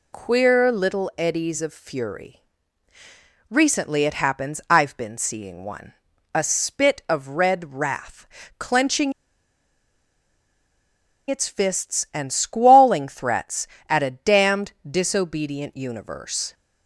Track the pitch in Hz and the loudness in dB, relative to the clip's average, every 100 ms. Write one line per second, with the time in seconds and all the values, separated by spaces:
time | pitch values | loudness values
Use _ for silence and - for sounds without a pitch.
0 | _ - - 247 254 247 247 220 185 196 | _ -16 0 4 4 6 4 2 -2 -2
1 | 190 - 165 165 165 156 156 - - 131 | -6 -2 -2 -2 -4 -6 -8 -10 -10 -6
2 | 110 92 - _ _ _ _ _ _ - | -6 -8 -16 _ _ _ _ _ _ -20
3 | - - _ _ _ 240 311 - 156 147 | -20 -20 _ _ _ 2 2 0 -2 0
4 | 147 - 139 135 139 151 _ 170 143 - | 0 0 -2 -2 -8 -10 _ 4 4 -4
5 | 110 113 - 110 98 87 98 - - _ | -10 -6 -8 -8 -12 -12 -12 -12 -16 _
6 | _ _ _ 165 151 - - - 277 - | _ _ _ -4 -2 -4 -6 2 0 0
7 | - 156 135 143 185 185 160 131 147 127 | -4 -4 -4 0 0 0 -6 -6 -4 -4
8 | - - - - - _ - 247 262 - | -8 -20 -20 -20 -20 _ 0 0 2 0
9 | 277 - _ _ _ _ _ _ _ _ | -2 -4 _ _ _ _ _ _ _ _
10 | _ _ _ _ _ _ _ _ _ _ | _ _ _ _ _ _ _ _ _ _
11 | _ _ - 269 - - 240 - - - | _ _ -8 -4 -4 -2 -2 -2 -6 -8
12 | - 156 135 - - 226 247 269 262 170 | -6 -6 -4 -4 -4 4 10 10 8 2
13 | 135 - 127 104 - - - - _ 156 | -4 -4 -2 -2 -2 -10 -10 -16 _ 0
14 | 139 127 - 202 196 202 202 _ 147 160 | 0 -2 2 4 4 0 -4 _ -6 -4
15 | 180 202 175 156 147 143 143 135 131 110 | -2 -2 -2 -4 -6 -6 -8 -8 -8 -8
16 | 85 71 - - - _ _ _ | -10 -12 -8 -8 -8 _ _ _